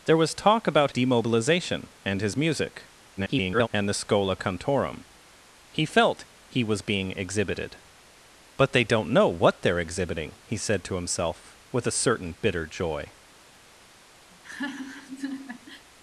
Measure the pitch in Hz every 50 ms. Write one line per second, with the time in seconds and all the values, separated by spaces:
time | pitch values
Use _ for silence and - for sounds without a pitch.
0 | _ - 160 160 160 151 - - - 202 214 226 - - 143 156 143 135 - 123
1 | 127 127 127 117 110 120 113 113 110 135 165 180 - - - 76 - - - -
2 | - 98 98 95 104 101 - 123 151 165 147 - - - - - - - - -
3 | - - - - 95 - - 135 95 92 92 117 120 113 - 104 101 101 101 -
4 | - - 113 101 98 95 92 - - 104 92 87 - - 143 127 95 71 62 -
5 | - - - - - - - - - - - - - - - - 156 - - 226
6 | 233 180 - - - - - - - - - 131 120 104 107 98 - - 104 98
7 | 95 95 92 - 98 90 95 107 98 104 87 - - - - - - - - -
8 | - - - - - - - - - - - - 135 - - 127 117 - 120 110
9 | 98 78 120 180 214 160 90 85 107 - - - - 110 87 87 87 80 87 98
10 | 90 82 87 85 90 85 - - - - 117 101 - - 107 92 - - 98 90
11 | 87 85 - - 90 80 80 - - - - - - - - 123 - 117 - -
12 | - 139 113 - 87 82 82 - - 110 85 85 80 78 - - 87 82 76 71
13 | 71 - - - - - - - - - - - - - - - - - - -
14 | - - - - - - - - - - - - 269 277 - 277 269 - - 285
15 | - - 262 262 269 269 269 269 - - 240 - - 302 - - - - - -